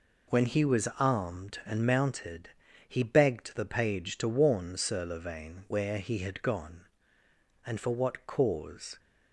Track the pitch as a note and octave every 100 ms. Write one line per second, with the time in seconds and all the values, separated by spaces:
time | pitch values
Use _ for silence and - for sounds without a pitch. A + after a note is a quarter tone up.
0 | _ _ _ B2 B2 D3+ D3 A#2+ A2+ -
1 | C3+ A#2 F2 F2+ G2 - - A2 A#2 B2+
2 | C#3 - - E2 - - _ - _ B2+
3 | A2+ D3+ C#3+ A2+ - - G#2 - A2+ G2
4 | F2 - A#2 A#2+ D3+ G#2 F2 F2+ - G2
5 | E2+ E2 F2 D#2+ D#2 F2 - G#2 G2+ G#2
6 | F#2 A2 F#2+ F#2 - G2+ D#2 E2+ _ _
7 | _ _ _ _ _ _ - A2 B2 A#2+
8 | B2+ - - - B2 D#2 D#2 D#2+ - -
9 | _ _ _